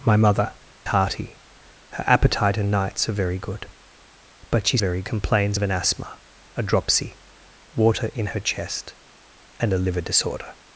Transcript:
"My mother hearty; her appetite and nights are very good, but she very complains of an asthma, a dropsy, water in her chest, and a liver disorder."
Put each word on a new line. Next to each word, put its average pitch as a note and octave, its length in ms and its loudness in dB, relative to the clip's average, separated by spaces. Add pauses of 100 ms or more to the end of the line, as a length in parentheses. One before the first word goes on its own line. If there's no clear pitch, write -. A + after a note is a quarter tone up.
"My G#2+ 140 6
mother G#2 360 4 (320)
hearty; - 540 -2 (520)
her - 140 -8
appetite G#2 520 2
and G2+ 140 0
nights G2 380 -2
are G#2+ 40 -4
very F#2+ 260 -2
good, G2 280 -8 (840)
but A2 160 2
she - 100 0
very F#2+ 260 0
complains G#2 560 0
of G2+ 60 0
an F#2+ 80 0
asthma, - 480 -4 (360)
a B2 80 -2
dropsy, - 540 0 (580)
water A2+ 380 2
in G#2+ 140 -4
her G#2 120 -6
chest, - 560 -8 (640)
and G#2 140 2
a F#2 60 2
liver F#2 220 0
disorder." - 560 -4 (180)